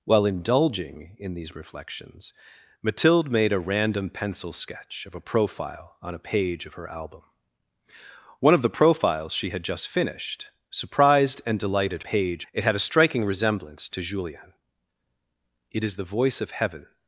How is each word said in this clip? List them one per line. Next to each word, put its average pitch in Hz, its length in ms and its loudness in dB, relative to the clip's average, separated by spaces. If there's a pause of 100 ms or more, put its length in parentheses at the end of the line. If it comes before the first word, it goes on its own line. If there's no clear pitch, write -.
While 107 200 6
indulging 95 920 0
in 95 160 -8
these 82 200 -10
reflections - 760 -14 (500)
Mathilde 160 460 4
made 110 240 2
a 98 60 0
random 101 500 0
pencil 95 420 -6
sketch - 540 -10
of 87 80 -18
a 87 80 -12
profile 82 800 -2
on 87 140 -8
a - 100 -16
page 90 400 -2
of 78 80 -16
her 85 140 -12
album. 80 340 -12 (1200)
One 151 160 8
of 135 80 0
the 113 80 2
profiles 85 600 4
she 95 180 -2
had 92 100 -6
just 87 260 -6
finished - 600 -4 (240)
surprised 143 720 4
and 113 140 0
delighted 98 460 0
page. 92 460 0
It 107 120 -4
had 107 120 2
a 101 100 0
striking 156 380 2
resemblance 98 680 -2
to - 120 -8
Julien." 87 520 -8 (1160)
It 107 120 -2
is 104 120 -4
the 95 160 -8
voice 127 300 0
of 101 80 -6
heaven. 82 380 -4 (200)